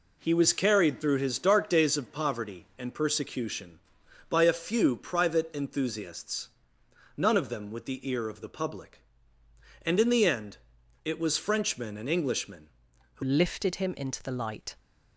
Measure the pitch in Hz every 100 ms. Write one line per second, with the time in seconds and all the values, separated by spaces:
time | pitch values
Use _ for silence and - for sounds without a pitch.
0 | _ _ 165 165 165 - 196 208 165 131
1 | 151 139 135 120 185 208 - 170 156 147
2 | 123 147 151 117 104 90 - - 127 123
3 | 151 - 135 131 113 - 90 82 _ _
4 | _ - - 160 170 165 - 233 165 117
5 | - 175 175 160 160 147 139 143 131 107
6 | 90 - - - - _ _ _ _ _
7 | _ - 190 214 135 113 104 113 135 131
8 | 135 123 110 107 107 - 156 98 90 -
9 | _ _ _ _ _ _ - - - 180
10 | 233 240 196 120 104 - _ _ _ _
11 | 156 151 165 - - 214 208 - 113 104
12 | 120 175 143 113 - 85 78 _ _ _
13 | _ _ 131 143 175 - 180 - 190 -
14 | 135 - - 127 113 110 - - _ _
15 | _